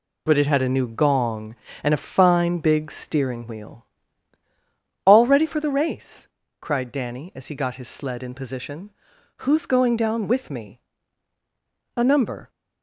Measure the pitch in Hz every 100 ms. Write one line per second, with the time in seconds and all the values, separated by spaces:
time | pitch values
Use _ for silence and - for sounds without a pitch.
0 | _ _ - 143 143 143 127 131 120 113
1 | 147 135 120 110 107 117 - - 147 151
2 | - - 185 175 175 175 156 156 151 -
3 | - 151 135 120 117 110 107 117 _ _
4 | _ _ _ _ _ _ _ _ _ _
5 | - 214 240 277 311 302 294 269 311 -
6 | - - - _ _ _ - 139 123 139
7 | 123 123 165 - - 135 131 123 123 -
8 | 135 123 127 127 127 127 - 151 208 _
9 | _ _ _ _ - 302 - 254 247 233
10 | 220 226 175 254 - 123 107 - _ _
11 | _ _ _ _ _ _ _ _ _ -
12 | 240 285 214 104 - _ _ _